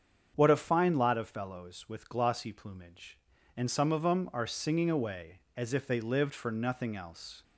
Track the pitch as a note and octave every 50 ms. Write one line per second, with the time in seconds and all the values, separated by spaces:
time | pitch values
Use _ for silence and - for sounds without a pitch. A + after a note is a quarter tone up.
0 | _ _ _ _ _ _ _ D3 D3 D3+ D3+ D3 - - E3+ E3+ F3+ F3+ F3 C#3
1 | A#2+ A#2+ A#2+ A2+ A2 - - G#2+ G2 F#2+ F#2 F2+ F2+ F2+ F2 - - - A2 G#2+
2 | - - - A#2+ A#2+ A#2+ A#2 - - A2+ G2+ - - G#2 F#2+ F2+ F2 E2+ F2 -
3 | - - - _ _ _ _ _ _ _ _ - B2 A#2+ - - C#3+ D#3 D#3+ D#3
4 | D#3 F3 F3 F#3 F3+ - - B2 A#2 A2 - - - D#3 D#3 E3+ E3+ E3+ D#3+ D3
5 | A#2 G#2+ F#2+ F2+ E2+ D#2+ F2 - _ _ _ - B2 A2 C3 C3+ - - B2 A#2+
6 | A2 A2+ B2+ C#3 D3 C#3+ - - - A#2+ A2 A2 A#2 B2+ B2 - B2+ A2+ G#2+ G2
7 | F2+ E2+ E2+ - - - - - _ _ _